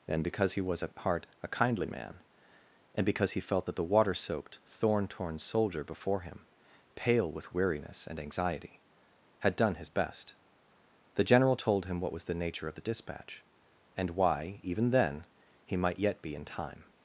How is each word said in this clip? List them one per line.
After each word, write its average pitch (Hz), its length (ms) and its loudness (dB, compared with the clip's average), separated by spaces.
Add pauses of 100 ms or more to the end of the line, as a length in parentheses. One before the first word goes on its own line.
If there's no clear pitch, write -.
And, 80 160 0
because 90 300 0
he 101 80 0
was 90 220 -2
at 82 160 -8
heart 87 280 -2 (160)
a - 60 -10
kindly 117 380 0
man, - 360 -10 (720)
and 98 120 2
because 101 260 2
he 98 80 0
felt 92 280 -2
that 87 100 -6
the 87 80 0
water 101 300 4
soaked, - 520 -4
thorn 104 420 0
torn 82 300 -6
soldier 90 460 0
before 92 380 -4
him, - 240 -14 (500)
pale 113 360 2
with 78 220 -10
weariness 87 540 -2
and 80 120 -8
anxiety, 80 640 -4 (580)
had 98 160 4
done 104 200 4
his - 140 -12
best, - 460 -4 (800)
the 101 80 4
general 127 320 6
told 98 300 2
him 87 140 -2
what 90 120 -2
was 85 140 -8
the 90 80 -2
nature 85 340 -4
of 78 80 -8
the - 60 -12
dispatch, - 600 -6 (520)
and 90 160 -2
why, 87 500 0
even 104 280 0
then, 80 360 2 (400)
he 95 100 -4
might 90 240 0
yet 101 220 2
be 76 140 -8
in 76 100 -8
time. - 420 -10 (180)